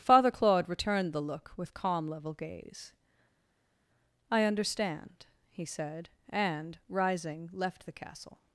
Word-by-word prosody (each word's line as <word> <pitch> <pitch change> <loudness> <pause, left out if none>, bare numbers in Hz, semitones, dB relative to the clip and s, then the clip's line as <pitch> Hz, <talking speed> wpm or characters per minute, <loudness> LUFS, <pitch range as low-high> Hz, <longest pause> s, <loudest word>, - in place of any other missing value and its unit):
Father 255 -1 +9
Claude 195 -7 +5
returned 185 -1 0
the 150 - -2
look 150 0 -7
with 175 -2 -9
calm 175 -5 -1
level 155 0 -7
gaze. 160 +1 -12 1.4
"I 225 -1 +5
understand," 210 -5 -1 0.2
he 175 - -9
said, 155 +2 -7 0.2
and, 165 -5 -1
rising, 170 -4 -1
left 185 -1 -5
the - - -11
castle. - - -15
175 Hz, 125 wpm, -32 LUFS, 155-200 Hz, 1.4 s, Father